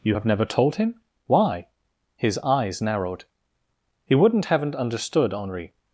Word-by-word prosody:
"You 110 -1 +1
have 105 +1 -4
never 110 0 +2
told 135 +7 +1
him? 225 +1 -2 0.3
Why?" - - +2 0.5
His - - -1
eyes 130 -8 0
narrowed. 95 -5 -3 0.8
"He - - +3
wouldn't 215 - +5
haven't 150 -3 0
understood, 115 -5 -1
Henri." 95 -5 -8
115 Hz, 140 wpm, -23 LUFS, 105-145 Hz, 0.8 s, wouldn't